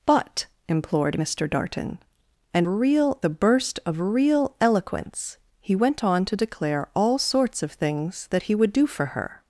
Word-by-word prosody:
'But!', 300 0 +2 0.2
implored 155 -2 0
Mister 155 -1 -2
Darton. - - -4 0.5
And 175 0 +3
real 270 +8 +2
a 160 -1 -1
burst 255 +5 +3
of 170 -1 -3
real 270 +8 +2
eloquence 225 -5 0 0.2
he 195 - 0
went 250 +6 +1
on 185 -2 +2
to 215 +1 -3
declare 155 -10 -3
all 230 +7 +3
sorts 260 -1 +1
of 155 -2 -5
things 155 +3 -4
that 185 -1 +1
he 215 - 0
would 220 -1 +3
do 285 +2 +4
for - - -4
her. - - -7
210 Hz, 165 wpm, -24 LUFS, 170-260 Hz, 0.5 s, do